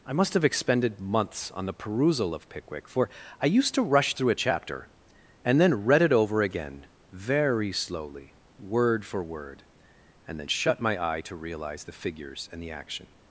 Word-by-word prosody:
I 130 - -8
must 190 +4 +2
have 195 - +2
expended 125 -6 +2
months 100 +1 -2
on 95 +1 -7
the 95 - -4
perusal 115 - 0
of 80 0 -11
Pickwick, - - -12
for - - 0 0.3
I - - 0
used 260 - +4
to 265 - +3
rush 140 - +4
through 130 -2 +1
a - - +3
chapter, - - -3 0.5
and 130 +6 +4
then 160 - +4
read 145 +6 +7
it 170 -3 +5
over 110 -2 +4
again 75 -9 -5 0.2
very 115 +1 0
slowly, 75 -6 -6 0.2
word 115 +1 0
for 100 -2 -5
word, 75 -4 -12 0.6
and 80 - -9
then 75 - -10
shut - - +1
my 95 -8 0
eye 80 - -4
to 90 - -12
realize 80 -3 -9
the - - -14
figures 75 -5 -9
and 85 - -12
the 85 -1 -10
action. 80 - -9
100 Hz, 185 wpm, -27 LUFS, 80-135 Hz, 0.6 s, read